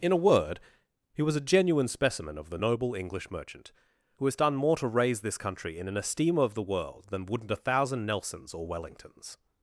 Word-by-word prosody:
In 175 +1 +2
a 185 - +6
word, 190 +4 +5 0.5
he - - -4
was 155 0 +2
a 150 - 0
genuine 165 -2 +5
specimen 100 - -1
of 75 +1 -12
the 85 - -7
noble 120 +6 0
English 95 -1 -7
merchant, - - -12 0.4
who 135 - -6
has 135 - +1
done 150 -2 +4
more 150 +4 +3
to 135 - -2
raise 120 -1 +2
this 105 -3 -3
country 90 -4 -7
in 90 +2 -7
an 100 - -5
esteem 155 +10 +1
of 115 -7 +3
the 110 - -3
world 95 -1 -5
than 95 -2 -6
wouldn't 110 0 -5
a 105 - +1
thousand 130 -3 0
Nelsons 105 -3 -4
or 80 0 -8
Wellingtons. 85 -2 -11
120 Hz, 210 wpm, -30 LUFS, 95-140 Hz, 0.5 s, a